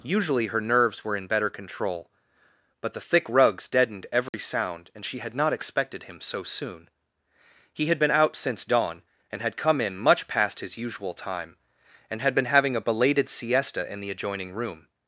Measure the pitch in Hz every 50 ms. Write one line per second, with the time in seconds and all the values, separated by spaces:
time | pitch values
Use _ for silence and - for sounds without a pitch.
0 | - 127 175 214 190 160 139 123 117 101 101 113 107 113 120 123 120 113 101 -
1 | - 110 104 101 95 92 110 107 107 101 - - 101 92 - - 113 98 90 85
2 | 82 _ _ _ _ _ _ _ _ _ _ _ _ _ _ _ - 110 - 107
3 | - - - 170 - - 117 135 131 117 95 90 - - - 127 127 113 107 98
4 | 95 - - 123 123 127 - 107 - - - 120 107 92 85 85 87 - _ 107
5 | 101 - - 120 107 113 110 135 151 156 131 - - - _ 139 135 - - 92
6 | - - 87 82 - - - 101 92 - - - 147 120 90 80 85 _ _ _
7 | _ _ _ _ _ _ _ _ _ _ _ _ _ _ _ - 151 156 170 139
8 | 151 147 135 156 156 - - - - 135 117 110 - - 120 120 107 85 82 85
9 | _ _ _ _ _ _ - 101 117 113 - - - 156 160 135 117 98 95 92
10 | 107 147 170 - - - - 117 104 101 - - 104 92 - 107 120 120 107 -
11 | 101 92 85 - - 104 92 87 85 82 - _ _ _ _ _ _ _ - _
12 | _ _ 110 110 123 135 127 131 127 123 143 139 135 139 127 113 - 120 110 110
13 | 123 139 143 143 135 - - - 117 113 120 135 135 - - 95 90 - 101 101
14 | 101 98 98 92 - 104 98 95 92 92 92 107 120 107 85 78 76 _ _ _
15 | _